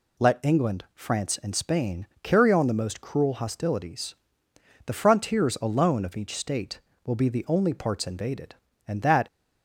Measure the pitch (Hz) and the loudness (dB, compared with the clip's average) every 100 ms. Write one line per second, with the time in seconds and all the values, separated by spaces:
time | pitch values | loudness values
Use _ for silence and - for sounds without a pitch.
0 | _ _ 123 123 143 160 117 92 - _ | _ _ 2 4 2 2 2 -4 -10 _
1 | - 110 95 - 104 - - 165 113 87 | -2 -2 -2 -6 -4 -6 -2 -2 -2 -6
2 | 95 _ - 190 240 185 135 110 110 - | -10 _ 2 4 6 4 2 0 -2 -8
3 | - 143 143 123 113 - 165 180 87 - | -6 0 0 -2 -8 -4 -2 -2 -6 -12
4 | - - _ _ _ _ _ _ - - | -14 -14 _ _ _ _ _ _ -10 2
5 | 202 220 - 220 143 - 113 113 175 123 | 4 4 2 0 0 0 -2 2 2 2
6 | 98 110 104 - - 139 - - _ _ | -4 -6 -8 -8 -4 -4 -6 -12 _ _
7 | - 117 131 117 - 170 190 131 113 101 | -6 0 0 0 -2 0 0 -2 -4 -4
8 | - 92 110 139 - - _ _ - 101 | -6 -6 -6 -6 -12 -20 _ _ -8 -2
9 | 139 151 - _ _ _ | 4 2 2 _ _ _